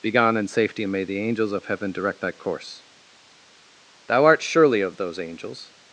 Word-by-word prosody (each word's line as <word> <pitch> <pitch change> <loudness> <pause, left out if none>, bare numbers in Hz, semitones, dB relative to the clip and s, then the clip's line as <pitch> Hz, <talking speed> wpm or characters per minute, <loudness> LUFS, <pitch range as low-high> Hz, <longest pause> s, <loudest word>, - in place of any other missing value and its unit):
Be 110 - -3
gone 115 -1 +4
in 105 -2 -1
safety; 110 +1 -1
and 100 -2 -4
may 95 -1 -2
the 100 +1 -5
angels 110 -1 -2
of 100 - -5
heaven 100 -2 -5
direct - - -5
thy - - -3
course!" - - -9 1.2
"Thou - - +4
art 160 0 +7
surely 155 -9 +4
of 95 -2 -2
those 85 - -7
angels!" 85 0 -12
105 Hz, 190 wpm, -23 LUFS, 95-115 Hz, 1.2 s, art